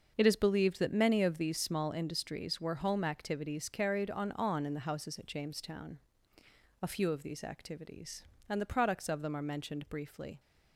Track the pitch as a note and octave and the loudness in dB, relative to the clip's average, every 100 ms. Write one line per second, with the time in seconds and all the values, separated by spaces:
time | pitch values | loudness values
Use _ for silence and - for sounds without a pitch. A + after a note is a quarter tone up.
0 | _ - A3 G3+ G3+ G3+ F#3+ F3+ F3+ G#3 | _ 6 6 8 4 6 4 4 0 4
1 | A3+ A3 F#3 D#3+ D#3+ E3 - D#3+ D#3 D#3+ | 6 6 4 2 -2 0 -2 0 0 -2
2 | D#3+ D#3+ - D3+ - - E3 D3+ G3 G3+ | -2 -4 -4 -6 -4 -4 -2 0 0 2
3 | E3 D3+ - D3+ D3+ D3+ - - G3+ G3+ | 0 -4 -4 -4 -2 -4 -6 0 2 2
4 | G3+ - G3+ - A3 D#3+ C#3+ D3 C#3+ D3+ | 0 -2 -4 -2 0 0 0 -2 -2 -4
5 | D#3 D3+ - D3+ D3 D3+ - D#3 D#3 E3 | -4 -10 -8 -6 -6 -8 -10 -10 -10 -14
6 | _ _ _ - - - _ _ F3+ - | _ _ _ -20 -20 -20 _ _ -6 0
7 | F#3 D3 C3+ D3+ - - - E3 D#3+ - | 2 2 -4 -8 -8 -10 -10 -10 -10 -12
8 | D#3+ - - - - G#3 G3+ B3+ A#3 F#3 | -12 -14 -16 -20 -4 -2 0 4 4 2
9 | - D3+ D3+ D3 D3 D3 - D3 D3 D3+ | -2 -2 -2 -2 -2 -4 -4 -8 -6 -8
10 | D3+ - C#3+ D3+ _ _ _ | -8 -10 -12 -12 _ _ _